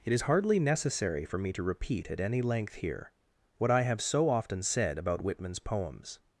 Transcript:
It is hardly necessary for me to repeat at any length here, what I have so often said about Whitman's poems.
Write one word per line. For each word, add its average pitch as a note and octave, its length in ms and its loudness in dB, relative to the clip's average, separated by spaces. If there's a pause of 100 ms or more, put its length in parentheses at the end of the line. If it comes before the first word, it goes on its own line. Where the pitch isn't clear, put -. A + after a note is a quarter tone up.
It A2+ 100 0
is A#2+ 100 0
hardly G3+ 360 4
necessary C3 640 0
for - 120 -4
me F#2+ 160 -2
to G2 80 -4
repeat F2+ 480 -2
at D#2+ 100 -4
any A2+ 220 0
length A#2 340 -2
here, - 360 -6 (460)
what A#2 120 2
I B2 140 6
have A#2+ 180 0
so D#3 280 2
often A2 340 0
said F#2 340 0
about F2 240 -2
Whitman's F2+ 380 -4
poems. E2+ 600 -6 (200)